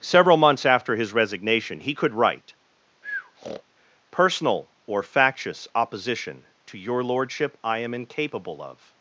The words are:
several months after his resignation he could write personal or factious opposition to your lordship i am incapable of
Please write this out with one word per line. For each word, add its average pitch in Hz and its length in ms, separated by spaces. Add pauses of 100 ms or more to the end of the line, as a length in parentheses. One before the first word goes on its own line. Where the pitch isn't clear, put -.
several 180 320
months 151 300
after 127 300
his 110 180
resignation 107 680
he 139 120
could 143 220
write 107 400 (1600)
personal 156 600 (140)
or 101 160
factious 131 720
opposition 107 720 (200)
to - 140
your 120 240
lordship 127 580
i 113 180
am 120 140
incapable 117 720
of 65 380